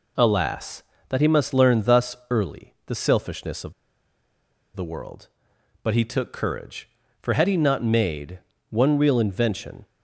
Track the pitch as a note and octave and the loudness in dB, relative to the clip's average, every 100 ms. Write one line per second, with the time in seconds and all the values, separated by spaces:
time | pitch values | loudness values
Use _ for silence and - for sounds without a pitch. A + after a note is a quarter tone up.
0 | _ - A#2 G2+ C#2+ G#1+ - - _ _ | _ 0 2 2 -2 -6 -12 -16 _ _
1 | _ C3 D3+ D#3 - C3 C3 A#2 G#2 A#2+ | _ 0 2 2 2 4 4 4 4 2
2 | - - _ A#2+ E2+ - - _ - B2 | 2 -14 _ -2 -2 -6 -20 _ -10 -4
3 | - A#2 - E2 E2 D2+ D#2+ - _ _ | 2 0 0 -8 -8 -8 -12 -16 _ _
4 | _ _ _ _ _ _ _ G2 F2 D#2+ | _ _ _ _ _ _ _ -10 -8 -8
5 | G#1+ G1+ - _ _ _ _ _ A2+ A2 | -10 -16 -20 _ _ _ _ _ -2 0
6 | A2+ - B2 - F#2+ A#1+ - - - _ | 0 -4 -6 -4 -4 -4 -10 -18 -20 _
7 | _ _ - A2 F3+ F#3 D3 C#3 A2+ A2+ | _ _ -2 0 2 2 2 0 0 2
8 | G2 D2+ D2 F2+ _ _ _ G#2+ C#3 D3 | 0 -4 -10 -14 _ _ _ 0 2 4
9 | D3 B2 G#2+ F#2+ A#2 G2 - - - _ | 2 2 0 0 -2 -2 -10 -16 -20 _